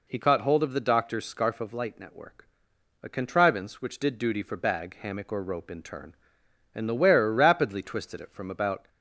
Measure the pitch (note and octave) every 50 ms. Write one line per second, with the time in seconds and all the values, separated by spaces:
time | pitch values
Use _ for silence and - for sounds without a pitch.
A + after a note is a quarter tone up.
0 | _ _ - A#2+ - D3 C#3 A2+ G#2+ C#3 D3 D3+ D#3 C#3 B2+ C#3 A2+ B2 A#2 A#2
1 | A2+ - A#2 A2 - - - - A#2 A2+ A2 - A2+ G2 A#2 A#2+ B2 A2 - -
2 | F#2+ E2 - - E2 - _ - _ _ _ _ _ _ _ _ _ _ _ _
3 | - - - C3 B2+ - - F3 F3 E3+ C3 G2 F#2 G#2+ - - B2+ B2 - -
4 | C#3+ C#3+ B2 G#2+ A#2+ A#2 G#2+ G#2 G2+ - G#2+ F2 - A2 F#2 E2 E2 F#2 - -
5 | - G#2 G2 G2+ G2 - A2 G2+ F#2+ F#2 F#2 E2+ - - F2 E2 D#2+ - - D2
6 | D2 D#2+ - _ _ _ _ _ _ _ _ _ _ _ _ A2 A2 A2 A#2 B2+
7 | E3 F#3+ F3 C3 G#2+ A2 A2 A#2+ C#3+ E3 E3+ E3+ C#3+ G#2+ G2 G2+ - - - A2
8 | - - - E2 D#2+ _ _ - G2 F#2 F#2 - G#2+ G2+ F#2+ - _ _ _ _